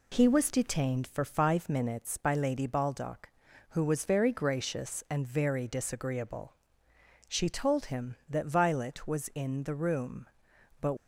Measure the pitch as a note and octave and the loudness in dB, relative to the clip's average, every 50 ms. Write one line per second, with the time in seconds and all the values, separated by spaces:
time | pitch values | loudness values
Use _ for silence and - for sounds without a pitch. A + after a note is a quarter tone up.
0 | _ _ - - B3 B3 B3 D4+ D4 - - C4 A#3+ - - D#3 C#3 C3 B2+ B2+ | _ _ 4 6 6 8 8 6 2 4 2 0 0 2 0 2 2 2 2 0
1 | B2+ - - - C#3 - - - D3+ D#3 E3 E3+ - - D3 C3 A#2+ A#2 A#2 A#2 | -2 -2 -2 -4 -4 -2 2 2 4 4 4 2 0 0 0 0 0 -2 -4 -6
2 | _ - - - - D3 C#3+ D3 C#3+ C3+ C3 B2+ C3+ B2+ - C#3+ C#3 C#3+ C3+ - | _ -8 -10 -2 0 0 2 2 0 0 0 -2 -4 -2 0 0 0 0 -2 -4
3 | B2 B2 B2 - - - _ _ _ _ - - - _ - D#3+ D#3+ D3 D#3 D3 | -8 -8 -8 -12 -18 -20 _ _ _ _ -20 -20 -20 _ -2 0 2 2 0 0
4 | - - G3 G3+ A3 B3+ A#3+ - D3 C#3 C3+ C3 - - - C3 C3 - - - | 2 2 2 4 4 2 2 0 0 0 0 0 -4 -4 -6 -6 -8 -6 -8 -12
5 | - _ D3 C#3+ C3+ B2 B2 D3+ D3 C#3+ C3+ C3 B2 A#2 C3 C3 - - - A#2+ | -8 _ -4 -4 -4 -2 0 0 2 2 0 -2 -4 -4 -4 -4 -4 -4 -6 -4
6 | - C3 B2+ B2 A#2 - - A#2+ A2 B2 _ _ _ _ _ _ _ _ _ _ | -4 -4 -4 -4 -6 -6 -8 -10 -10 -12 _ _ _ _ _ _ _ _ _ _
7 | _ _ _ _ - _ - - F3+ E3+ - - - C#4 D4 D4 - - C#3 B2+ | _ _ _ _ -12 _ -2 0 0 0 -2 0 2 2 2 2 0 -4 -6 -4
8 | B2 B2 B2 _ _ - C#3+ D#3 D3 D3+ C#3+ F3 F3 E3+ D#3 C3+ A#2+ B2+ - - | -4 -6 -10 _ _ -4 -4 -2 -2 2 4 4 4 4 2 0 -2 -4 -8 -10
9 | - - D3+ D3+ - - - D3 C#3 C3+ C3 C#3 C#3 D#3 D3 C#3+ D#3+ F3 E3 C3+ | -6 -4 -4 -4 -4 -6 -6 -6 -4 -2 -4 -4 -4 -6 -4 -2 -2 0 0 -2
10 | B2 - - - B2+ - _ _ _ _ _ _ - _ - _ - C#3+ C#3 - | -4 -6 -10 -12 -14 -16 _ _ _ _ _ _ -20 _ -12 _ -2 -2 -2 -2
11 | _ | _